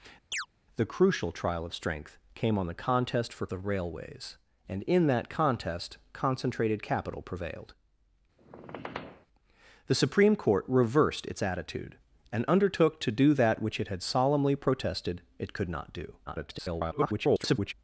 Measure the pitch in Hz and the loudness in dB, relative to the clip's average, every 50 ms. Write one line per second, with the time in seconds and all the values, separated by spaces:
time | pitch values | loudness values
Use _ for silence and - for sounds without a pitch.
0 | - - - - _ _ - - - _ _ _ _ _ _ - 113 - - - | -20 -20 -20 -20 _ _ -8 -8 -8 _ _ _ _ _ _ -2 -2 -2 4 4
1 | 180 196 175 - - 85 - - - 90 87 85 82 87 - - - 95 80 76 | 4 4 4 0 -4 -6 -4 -2 -2 -2 -2 -2 -6 -6 -8 -4 -4 -4 -4 -4
2 | 73 - - - _ _ - - - 113 110 101 95 85 85 - - - 127 123 | -8 -14 -20 -20 _ _ -8 -2 0 2 2 2 0 -4 -6 -6 -2 0 2 2
3 | 123 - - 120 117 - - - 98 - 92 92 92 101 101 95 87 85 85 60 | 0 0 0 -2 -2 -2 -6 -8 -6 -6 -6 -6 -4 -2 -2 -2 -2 -4 -6 -8
4 | - - - - - - - _ _ _ _ _ _ - 92 98 104 - 175 185 | -12 -12 -14 -14 -14 -16 -16 _ _ _ _ _ _ -8 -6 -6 0 2 4 4
5 | 170 147 123 117 - - - - 160 143 120 110 - 85 85 85 - - - - | 4 4 4 2 -2 -4 -2 0 2 2 2 0 -4 -6 -6 -6 -8 -12 -14 -18
6 | _ _ - - - 135 131 127 - 127 113 - 117 110 110 104 - - 143 101 | _ _ -8 -2 -2 0 0 0 -2 -4 0 0 0 0 0 -2 -2 -2 -2 -2
7 | - - - - - - - 87 87 78 - - - - - _ _ _ _ _ | -2 -4 -8 -8 -8 -8 -8 -6 -6 -8 -8 -10 -14 -16 -20 _ _ _ _ _
8 | _ _ _ _ _ _ _ _ _ - - - - - - - - - - - | _ _ _ _ _ _ _ _ _ -20 -20 -18 -14 -12 -12 -10 -10 -10 -10 -10
9 | - - - - _ _ _ _ _ _ _ _ - - - - _ - 131 - | -12 -12 -20 -20 _ _ _ _ _ _ _ _ -20 -20 -20 -20 _ -2 2 2
10 | 143 131 - 202 202 214 214 202 - 123 101 90 - - 127 127 123 110 123 151 | 2 2 4 6 6 6 6 4 4 4 4 4 2 2 2 4 4 4 4 4
11 | 131 80 - - - - 90 - 110 95 90 87 85 - - 90 - - - _ | 4 4 0 -4 -8 -8 -4 -2 -2 -2 -2 -4 -6 -6 -8 -8 -8 -10 -16 _
12 | _ _ _ _ _ - - 110 120 - 170 196 202 190 - - 165 160 156 - | _ _ _ _ _ -4 -2 -2 2 4 4 4 4 2 4 4 2 2 2 0
13 | - 131 110 113 135 151 147 135 120 110 107 - 107 107 - - 104 - 98 90 | -4 -2 2 4 6 6 6 6 4 4 4 2 -2 -4 -2 -4 -4 -4 -4 -6
14 | - - - 131 127 139 147 147 139 139 139 135 - 135 131 - - 92 80 - | -6 -2 0 2 4 4 2 2 2 2 0 2 2 0 0 2 0 -2 -2 -2
15 | - 92 87 85 - _ _ _ 107 - _ - 101 85 85 73 - - - 87 | -4 -4 -6 -6 -10 _ _ _ -8 -8 _ -4 -4 -2 -2 -6 -6 -8 -10 -10
16 | 78 - - - _ - - 82 73 - - - - 92 85 82 82 82 80 - | -10 -10 -14 -14 _ -8 -8 -8 -8 -8 -12 -10 -8 -6 -4 -2 -4 -4 -2 -2
17 | 147 - 104 104 - 147 113 - - - 139 101 98 - - _ | -2 -2 -2 0 2 2 2 2 4 0 0 0 0 -4 -4 _